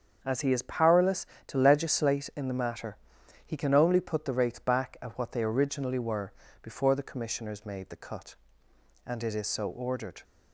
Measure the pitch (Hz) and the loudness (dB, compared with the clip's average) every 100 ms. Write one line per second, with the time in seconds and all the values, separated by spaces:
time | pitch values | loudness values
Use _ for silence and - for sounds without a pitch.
0 | _ _ 135 127 135 123 - - 160 175 | _ _ -6 -2 0 0 -2 2 6 6
1 | 185 185 - - - 139 135 147 160 - | 4 -2 -8 -18 -6 4 6 6 2 0
2 | 143 143 - - 131 127 123 117 110 - | 2 0 -4 -6 -4 -2 -4 -4 -10 -10
3 | - - - - - 151 143 139 165 180 | -20 -20 -20 -20 -10 -4 4 4 6 4
4 | 180 156 - 127 123 - - 123 131 - | 0 -4 -2 0 0 0 0 0 -2 -10
5 | 120 - 120 127 110 117 139 143 131 127 | -12 -8 -4 -2 0 2 0 -2 -4 -4
6 | 113 107 98 - - - 113 - 135 135 | -2 -4 -4 -12 -20 -18 -16 0 2 2
7 | - 127 113 - 110 104 107 98 92 - | -2 -8 -6 -6 -6 -8 -8 -10 -10 -14
8 | - 110 - - _ _ _ _ _ _ | -10 -10 -12 -20 _ _ _ _ _ _
9 | - 117 117 107 101 - 101 - 127 127 | -10 -4 -4 -4 -4 -4 -4 -4 -4 -4
10 | 104 - - _ _ | -6 -12 -20 _ _